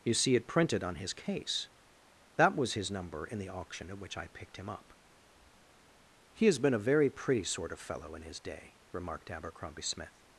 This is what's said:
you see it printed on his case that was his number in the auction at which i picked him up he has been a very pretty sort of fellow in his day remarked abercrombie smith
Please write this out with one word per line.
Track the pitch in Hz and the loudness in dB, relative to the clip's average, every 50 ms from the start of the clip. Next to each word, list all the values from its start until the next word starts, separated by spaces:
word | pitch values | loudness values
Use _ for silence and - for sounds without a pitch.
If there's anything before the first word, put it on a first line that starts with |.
| _ | _
you | 120 113 | 2 2
see | - - 139 127 | 4 6 6 6
it | 117 - | 4 4
printed | - - 170 165 - 117 98 92 | 4 4 4 4 4 2 0 0
on | 87 90 | -2 -4
his | 73 95 90 - | -4 -6 -8 -8
case | - - - 196 156 - - - - - - - - - - - - _ - - - - - - | -6 -6 -4 -4 -4 -4 -4 -4 -4 -4 -8 -14 -20 -20 -20 -20 -20 _ -20 -20 -20 -20 -6 4
that | - 156 190 - | 6 6 6 6
was | 156 127 107 | 2 0 0
his | - 113 95 92 | 0 -2 -2 -2
number | 101 95 92 85 80 76 80 | -4 -4 -4 -6 -6 -8 -6
in | - 123 | -6 -6
the | 104 95 92 | -6 -6 -6
auction | 95 92 85 - - - - 87 | -8 -10 -10 -10 -12 -12 -10 -12
at | 98 101 | -10 -12
which | 98 87 - | -10 -10 -8
i | - 82 | -10 -10
picked | 82 - - - - - | -10 -12 -16 -16 -14 -12
him | - 95 104 | -10 -8 -8
up | 104 - - - - - - - - - - - - - - - - - - - - - - - - - - _ _ - - _ - | -8 -10 -12 -18 -20 -20 -20 -20 -20 -20 -20 -20 -20 -20 -20 -20 -20 -20 -20 -20 -20 -20 -20 -20 -20 -20 -20 _ _ -20 -20 _ 0
he | - 226 | 6 6
has | 220 165 | 6 6
been | 117 131 143 127 | 6 4 4 4
a | 107 | 4
very | 101 127 143 156 147 131 | 4 4 6 6 6 4
pretty | - - - - 135 110 85 | 2 0 0 2 2 2 2
sort | - - - 82 82 82 | -2 -4 -4 -4 -6 -8
of | - | -10
fellow | - - 85 76 76 76 80 | -8 -8 -8 -8 -8 -10 -12
in | 82 | -12
his | 80 76 73 - | -12 -12 -14 -10
day | - 92 78 78 - - - - - - - | -10 -10 -12 -12 -14 -20 -20 -20 -20 -12 -10
remarked | 92 90 85 80 76 - - | -8 -6 -6 -8 -8 -8 -10
abercrombie | 87 80 82 85 - - - 80 76 85 | -10 -8 -8 -10 -10 -10 -12 -10 -10 -8
smith | - - - - 80 - - - - - - | -6 -6 -6 -6 -10 -12 -14 -20 -20 -20 -20